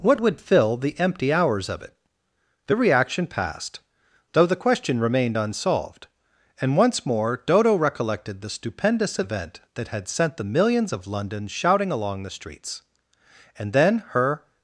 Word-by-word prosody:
What 255 +6 +4
would 225 -2 0
fill 120 - +4
the 140 +4 -3
empty 175 -6 +1
hours 155 - +1
of - - -7
it? - - -17 0.7
The - - +3
reaction - - +3
passed, - - -6 0.5
though 165 +3 +6
the 185 - -2
question 165 - +1
remained 115 -1 +1
unsolved, 105 -1 -3 0.5
and 135 +2 0
once 235 -3 +3
more 120 +1 -2
Dodo 210 +6 +5
recollected 110 - -3
the 105 - -11
stupendous 205 - -2
event 95 -5 -7
that - - -7
had 105 -1 -8
sent 165 +5 -1
the 100 -2 -7
millions 220 - +2
of 95 - -7
London 105 +1 -7
shouting 185 - +1
along 100 -3 -5
the 95 - -11
streets. - - -11 0.7
And 105 -1 -8
then 195 +11 +4
her 140 +4 0
130 Hz, 155 wpm, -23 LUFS, -, 0.7 s, though